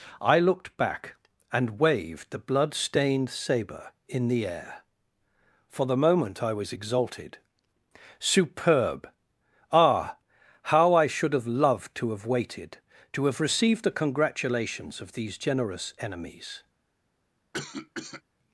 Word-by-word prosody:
I - - +5
looked 185 +1 0
back - - -3 0.4
and 120 -4 -1
waved 80 - 0
the - - -8
blood 140 +3 0
stained 135 -2 0
sabre - - -4 0.2
in 125 -2 -2
the 120 -3 0
air. 85 - -11 0.9
For 135 - -3
the 130 -1 0
moment 155 - +2
I 115 -2 -1
was 100 -3 -6
exalted 120 +4 -4 0.8
superb! - - +2 0.6
Ah! - - +5 0.5
how 165 +3 +6
I 160 -3 +6
should 150 +2 -2
have 125 -5 -1
loved 125 -5 +1
to 120 -2 -3
have 105 +1 -9
waited 120 -2 -4 0.3
to 140 - -2
have 140 +2 0
received 225 +8 +2
the 200 - 0
congratulations 140 -5 -2
of - - -15
these 105 -4 -8
generous 120 -8 -3
enemies. 85 -3 -11
125 Hz, 120 wpm, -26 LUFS, 110-150 Hz, 0.9 s, how